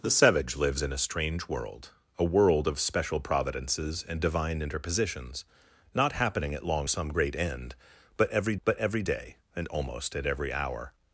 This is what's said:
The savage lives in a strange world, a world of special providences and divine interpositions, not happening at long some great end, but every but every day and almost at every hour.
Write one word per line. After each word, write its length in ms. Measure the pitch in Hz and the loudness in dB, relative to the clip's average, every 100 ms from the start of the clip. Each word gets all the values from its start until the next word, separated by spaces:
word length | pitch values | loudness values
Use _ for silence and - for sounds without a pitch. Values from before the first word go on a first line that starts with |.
The 80 | 135 | 2
savage 460 | - 135 80 65 | 8 8 6 0
lives 260 | 71 71 67 | 0 0 0
in 100 | 71 | -2
a 60 | 67 | -2
strange 500 | - 82 78 80 - | -4 -2 -2 -2 -4
world, 440 | 64 53 50 - _ _ - | -4 -6 -10 -18 _ _ 0
a 60 | |
world 440 | 87 92 98 76 78 | 4 8 8 6 2
of 120 | 71 | -2
special 400 | - - 80 76 | -2 -2 -2 -4
providences 800 | - 71 67 65 65 - 78 80 | 0 0 0 -4 -4 -2 -2 -6
and 180 | - 82 | -6 0
divine 400 | 82 80 80 80 | 0 0 -2 -2
interpositions, 880 | 73 76 - 90 101 73 62 - - _ _ _ _ | -4 -6 -4 -2 -2 -4 -10 -12 -14 _ _ _ _
not 200 | 123 143 | 0 0
happening 420 | - 120 - 73 | 2 0 0 -4
at 100 | 73 | -4
long 240 | 85 78 69 | -2 -2 0
some 240 | - 78 | -2 -2
great 260 | 73 85 71 | 0 0 0
end, 400 | 85 62 62 - - - _ - | -2 -4 -10 -14 -20 -20 _ 0
but 140 | 110 | 2
every 260 | 110 101 101 | 2 0 0
but 140 | - - | 0 0
every 260 | 107 110 | 0 0
day 360 | 92 67 - - _ - | 0 -2 -6 -20 _ -8
and 100 | 82 | -4
almost 480 | 78 67 58 - | -4 -4 -6 -6
at 100 | 71 | -4
every 300 | 71 69 69 | -2 -2 -4
hour. 400 | 65 69 58 60 _ _ | -2 -4 -6 -10 _ _